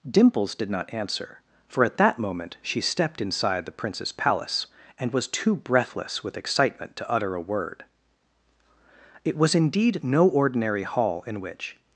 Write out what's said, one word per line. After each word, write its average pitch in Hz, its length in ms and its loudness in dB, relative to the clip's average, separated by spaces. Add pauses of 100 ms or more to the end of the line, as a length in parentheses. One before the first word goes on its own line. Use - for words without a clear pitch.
Dimples 147 460 6
did 101 160 -4
not 90 220 -4
answer, - 480 -6 (260)
for 123 180 4
at - 120 -4
that 208 200 4
moment 90 460 -6
she - 180 -4
stepped - 400 -2
inside 95 460 -2
the - 40 -10
Prince's - 400 -8
palace - 540 0 (340)
and 123 140 -2
was 127 140 0
too - 280 0
breathless - 680 0
with 98 140 -8
excitement - 580 -2
to - 140 -10
utter 104 260 -2
a 87 60 -4
word. 90 420 -6 (1400)
It 160 140 -2
was 156 160 4
indeed 180 500 2
no 143 240 4
ordinary 120 560 2
hall 95 440 -2
in 107 120 -8
which - 380 -12 (180)